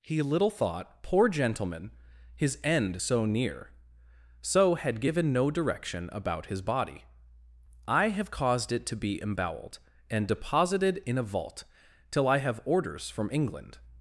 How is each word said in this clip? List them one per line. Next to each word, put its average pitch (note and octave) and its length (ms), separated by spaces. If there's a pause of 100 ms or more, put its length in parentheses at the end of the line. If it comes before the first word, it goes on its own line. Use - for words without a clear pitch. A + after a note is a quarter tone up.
He D#3 200
little D#3+ 280
thought, F2+ 540
poor G3+ 260
gentleman! G#2+ 640 (420)
his - 300
end A2 380
so A#2 260
near: G#2+ 460 (720)
so F#3 320
had A#2 260
given D#3+ 320
no B2+ 160
direction A2+ 640
about F2 340
his F#2+ 140
body. A2 440 (840)
I E3+ 220
have G3+ 200
caused B2 420
it A#2+ 140
to A2+ 120
be G2+ 260
embowelled, F2+ 560 (320)
and G#2+ 160
deposited F3+ 800
in B2 100
a B2+ 60
vault, G2+ 400 (480)
till C#3 160
I C3+ 100
have C3 260
orders C3+ 460
from G#2 220
England. A2+ 480 (220)